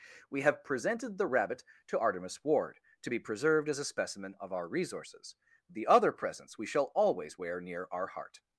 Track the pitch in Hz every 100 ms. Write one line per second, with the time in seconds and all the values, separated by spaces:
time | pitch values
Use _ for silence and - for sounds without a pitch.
0 | - - - 139 143 139 - 131 160 233
1 | 254 190 196 123 101 127 _ - - 190
2 | 113 92 90 - 143 139 82 - _ _
3 | 135 117 - 107 151 156 147 135 143 -
4 | 92 101 95 98 95 92 85 143 151 85
5 | - - - _ _ _ _ 107 110 220
6 | 196 - 98 - - - 104 151 117 180
7 | 208 90 76 - 87 90 90 87 90 90
8 | 95 85 - - _